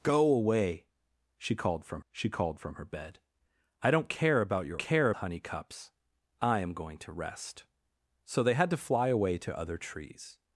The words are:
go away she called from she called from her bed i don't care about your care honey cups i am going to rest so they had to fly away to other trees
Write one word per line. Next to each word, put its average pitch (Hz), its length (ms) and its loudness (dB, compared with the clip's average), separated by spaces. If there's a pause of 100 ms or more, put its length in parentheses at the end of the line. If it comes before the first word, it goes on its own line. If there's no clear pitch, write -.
go 151 300 6
away 107 540 2 (500)
she - 180 -2
called 85 300 -2
from 87 260 -8
she - 180 -2
called 82 300 -2
from 78 180 -10
her - 100 -10
bed 76 340 -12 (640)
i 127 80 4
don't 156 200 2
care 151 320 2
about 95 240 0
your 82 160 -6
care 151 360 2
honey 90 260 -4
cups - 520 -10 (480)
i 117 200 2
am 87 140 -4
going 80 240 -10
to - 140 -14
rest - 520 -8 (600)
so - 180 0
they 120 120 6
had 170 160 4
to 170 60 2
fly 127 320 0
away 98 300 2
to - 180 -6
other 82 220 -6
trees - 600 -14 (180)